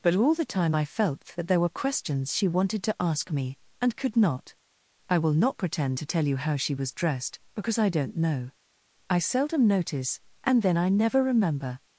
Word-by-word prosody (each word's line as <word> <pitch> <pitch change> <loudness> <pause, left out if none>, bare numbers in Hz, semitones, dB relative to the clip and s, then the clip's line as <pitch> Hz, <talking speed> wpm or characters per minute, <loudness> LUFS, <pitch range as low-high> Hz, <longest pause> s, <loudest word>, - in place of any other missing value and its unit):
But 175 0 +4
all 245 +11 +5
the 325 0 -2
time 170 - 0
I 155 -1 +2
felt 155 -1 -2
that 170 -1 -5
there 180 -1 +3
were 175 0 +2
questions 150 - -1
she 195 - +2
wanted 185 +4 0
to 215 - 0
ask 165 -2 0
me, 135 -4 -4 0.2
and 245 -2 +1
could 260 -4 -3
not. 170 - +1 0.5
I 180 -1 +3
will 160 -1 +1
not 235 - +2
pretend 145 -7 -2
to 155 - -5
tell 160 -1 0
you 140 -2 0
how 150 +2 -1
she 140 +1 -1
was 135 -1 -3
dressed, 145 -7 -2 0.2
because 225 +1 -2
I 215 -3 +3
don't 150 -6 -2
know; 145 -6 -1 0.6
I 180 - +3
seldom 260 - +2
notice, 160 -10 0 0.2
and 255 -3 +3
then 180 -4 +2
I 175 +2 +2
never 225 +7 +3
remember. 155 - 0
175 Hz, 205 wpm, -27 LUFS, 145-215 Hz, 0.6 s, all